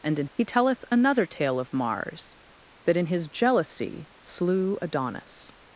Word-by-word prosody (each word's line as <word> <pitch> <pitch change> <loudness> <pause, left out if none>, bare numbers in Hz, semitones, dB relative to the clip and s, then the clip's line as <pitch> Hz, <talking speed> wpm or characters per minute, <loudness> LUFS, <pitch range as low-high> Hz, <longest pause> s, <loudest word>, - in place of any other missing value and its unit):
And 155 0 0
in 145 -1 -2
he 240 - +1
telleth 245 +3 +2
another 240 -3 +5
tale 135 -5 -1
of 130 -1 -6
Mars, 120 -4 -3 0.5
that 170 0 +3
in 175 -1 +2
his 170 -2 -2
jealousy 245 +9 0
slew 185 +2 0
Adonis. 140 -7 -6
175 Hz, 145 wpm, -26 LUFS, 145-240 Hz, 0.5 s, another